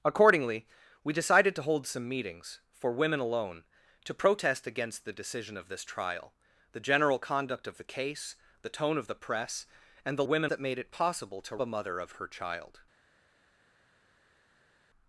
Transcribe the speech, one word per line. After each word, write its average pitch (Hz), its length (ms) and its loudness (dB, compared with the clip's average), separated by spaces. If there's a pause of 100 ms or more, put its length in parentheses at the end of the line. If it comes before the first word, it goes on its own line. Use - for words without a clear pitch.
Accordingly 147 640 6 (360)
we 151 100 -2
decided 185 420 6
to 160 80 -4
hold 151 240 0
some 120 220 -6
meetings, 101 500 -8 (120)
for - 200 -2
women 151 280 2
alone, 113 460 -2 (400)
to - 80 -8
protest 185 520 2
against 117 400 -6
the 107 80 -6
decision 107 440 -8
of 90 100 -12
this 95 160 -10
trial, 90 500 -6 (380)
the 135 80 -10
general 139 400 4
conduct 139 480 -2
of 104 100 -10
the 87 60 -14
case, - 520 -8 (280)
the 110 60 -8
tone 156 280 -2
of 123 100 -4
the 110 80 -6
press, - 520 -4 (380)
and 139 120 -2
the 139 80 4
women 151 280 2
that 135 140 -2
made 131 180 -2
it - 120 -10
possible 113 520 -2
to - 180 -10
a 123 60 2
mother 101 320 -4
of 87 140 -8
her - 160 -10
child. 85 520 -8 (2250)